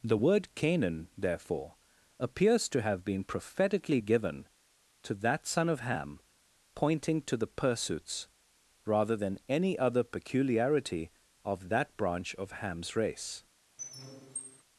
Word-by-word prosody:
The 115 -1 +4
word 180 - +4
Canaan, 90 - +1
therefore, - - -3 0.4
appears 220 +4 +4
to 135 - +2
have 105 -5 -1
been 95 -2 -2
prophetically 190 - +1
given, 105 - +1 0.5
to - - -4
that 115 +9 +1
son 170 -1 +2
of 160 -4 +1
Ham, 75 - -4 0.6
pointing 155 +1 +2
to 130 - -1
the 110 -2 -2
pursuits, 125 -5 -1 0.6
rather 105 +1 +3
than 100 -2 -3
any 175 +8 +2
other 125 -1 +3
peculiarity 130 - +1 0.3
of 95 -2 -4
that - - +1
branch 90 +1 -2
of 95 0 -8
Ham's 85 -5 -5
race. - - -2
120 Hz, 120 wpm, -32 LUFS, 100-150 Hz, 0.6 s, The